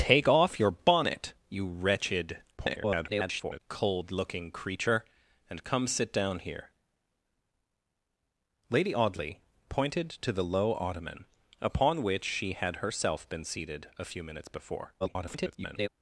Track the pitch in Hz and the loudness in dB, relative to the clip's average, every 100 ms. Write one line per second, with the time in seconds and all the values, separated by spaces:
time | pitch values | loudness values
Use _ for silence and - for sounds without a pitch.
0 | - 135 139 151 175 - 104 87 - 175 | 8 6 8 6 6 6 2 6 6 6
1 | 127 - - - _ 98 95 87 95 98 | 4 -2 -8 -12 _ -4 -4 0 2 2
2 | - 92 82 82 _ - - - 107 87 | 2 -2 -2 -8 _ -6 -4 -2 0 0
3 | 80 104 95 - - - _ - 104 92 | 0 -2 -2 -4 -6 -8 _ 0 0 0
4 | 85 92 92 92 82 - 98 95 - 110 | -2 -4 -2 -6 -8 -8 -6 -2 2 2
5 | - _ _ _ _ 85 - 127 123 - | 0 _ _ _ _ -12 -2 -2 0 -2
6 | 117 110 98 87 - 71 - _ _ _ | 0 0 0 -2 -6 -10 -14 _ _ _
7 | _ _ _ _ _ _ _ _ _ _ | _ _ _ _ _ _ _ _ _ _
8 | _ _ _ _ _ _ _ 123 196 - | _ _ _ _ _ _ _ 0 2 2
9 | 110 - 76 - _ _ _ - 143 170 | 2 0 -8 -10 _ _ _ -2 0 -2
10 | 165 - - 95 90 95 107 - 107 87 | -4 -4 -2 0 0 2 2 0 -4 -4
11 | 80 - - _ _ _ 113 - 139 165 | -8 -12 -18 _ _ _ -2 2 2 2
12 | 104 98 - - 98 90 92 85 101 - | 0 0 -2 -4 -4 -2 -4 -2 -6 -2
13 | 98 78 - 82 78 - 78 76 - - | -2 -2 -6 -10 -8 -8 -8 -10 -12 -12
14 | 90 90 80 78 - - - 85 - _ | -10 -10 -10 -12 -12 -14 -8 -8 -8 _
15 | 95 92 85 - - - 90 - 107 _ | -4 -4 -8 -6 -6 -6 -10 -4 -4 _